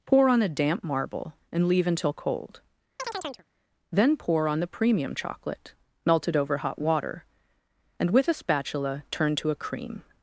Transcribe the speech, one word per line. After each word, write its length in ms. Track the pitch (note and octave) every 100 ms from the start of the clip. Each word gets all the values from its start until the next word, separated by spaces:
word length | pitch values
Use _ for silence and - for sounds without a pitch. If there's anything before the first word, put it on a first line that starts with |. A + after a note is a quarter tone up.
pour 240 | - C4+ C4
on 120 | B3
a 80 | G3
damp 340 | D3 D3 E3+
marble 500 | D#3+ C3+ C3+ F#2 D#3+ _ _
and 160 | E3+ F3
leave 180 | F#3
until 280 | F3 E3+ D3+
cold; 480 | - - B2 - - _ _ _ - C5 G4+ D#4+ B3+ _ _ _ _ _
then 260 | E3 B3+ D#4
pour 320 | - D#3+ D#3
on 100 | D3+
the 80 | F3
Premium 480 | - A3+ G#3 C3+
Chocolate, 580 | - - - - - - _ _ _
melted 300 | - E3 E3+
over 240 | D3+ C#3+ C#3+
hot 200 | C#3+ -
water, 460 | D3+ D#3 C2 - _ _ _ _ _ _ _ _
and 120 | E3+
with 160 | A3 C4+
a 60 |
spatula 720 | D#4 - D3 - D3 C#3 C#3 -
turn 280 | - D3+ D3
to 140 | D3+
a 40 |
cream. 480 | D3+ - C3 - - - _